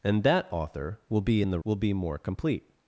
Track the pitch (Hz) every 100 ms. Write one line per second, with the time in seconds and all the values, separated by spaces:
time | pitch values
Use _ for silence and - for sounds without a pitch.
0 | 104 104 120 180 - 85 76 - 71 104
1 | _ 107 98 110 98 90 107 104 107 98
2 | 87 73 - 95 160 107 _ _